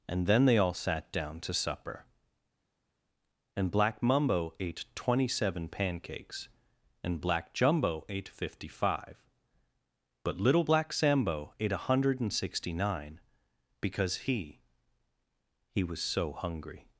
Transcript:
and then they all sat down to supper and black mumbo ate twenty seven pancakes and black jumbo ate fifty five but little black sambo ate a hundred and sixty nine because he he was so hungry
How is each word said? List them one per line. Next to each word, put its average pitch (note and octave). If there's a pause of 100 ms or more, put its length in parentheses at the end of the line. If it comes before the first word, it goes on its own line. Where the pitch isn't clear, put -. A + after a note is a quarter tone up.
and F2+
then A2+
they B2
all F#2
sat -
down D#2+
to -
supper - (1500)
and F#2+
black G#2
mumbo A#2+
ate F2+ (100)
twenty B2
seven F2
pancakes - (540)
and F2
black E2+
jumbo A2+
ate G2
fifty -
five - (1000)
but E2+
little D3
black D#3
sambo G#2
ate G#2+
a F#2+
hundred C3
and A2+
sixty -
nine E2 (580)
because F#2+
he F#2+ (1120)
he G2
was E2
so D#2+
hungry D#2 (120)